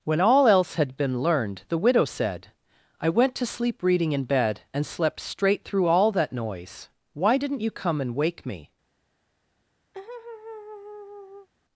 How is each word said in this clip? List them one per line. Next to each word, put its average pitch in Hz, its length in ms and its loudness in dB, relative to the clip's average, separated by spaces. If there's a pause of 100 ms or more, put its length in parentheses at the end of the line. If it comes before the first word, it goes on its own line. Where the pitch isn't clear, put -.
When 156 160 0
all 254 280 6
else 185 280 4
had 135 220 0
been 127 240 0
learned, 127 480 0
the 170 80 0
widow 208 280 4
said: 98 420 -4 (520)
"I 165 100 0
went 247 260 2
to 254 100 -4
sleep - 380 -4
reading 170 300 2
in 139 100 0
bed 120 380 0 (120)
and 147 120 0
slept - 340 -2
straight - 460 -2
through 190 220 0
all 190 240 4
that 175 200 -2
noise. 107 560 -8 (260)
Why 196 220 2
didn't 269 240 -4
you 220 100 -2
come 156 300 -4
and 123 160 -4
wake 156 300 -4
me?" 90 260 -10 (3000)